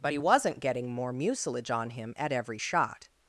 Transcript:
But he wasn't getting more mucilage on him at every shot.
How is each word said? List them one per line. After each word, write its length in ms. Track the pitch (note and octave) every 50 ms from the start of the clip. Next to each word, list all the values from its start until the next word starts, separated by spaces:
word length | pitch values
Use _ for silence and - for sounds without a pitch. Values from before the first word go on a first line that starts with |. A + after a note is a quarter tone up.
But 120 | C3+ D3
he 60 | D3
wasn't 440 | C#3+ C#3+ F3+ A3+ C#4+ - F#3 D3 C3+
getting 320 | C#3+ C3+ B2 B2 B2 B2
more 200 | A#2+ B2 B2+ B2+
mucilage 600 | B2 B2+ D3+ G#3+ C4+ - - D#3 A#2+ B2 A#2 -
on 180 | B2 A#2 A2+ A#2
him 220 | A#2 B2 A2 A#2 A#2+
at 160 | - D3+ D3+
every 280 | C#3 B2 A#2 A#2+ A2+
shot. 520 | G#2+ - - - E3+ C3+ G#2 - - - _ _ _ _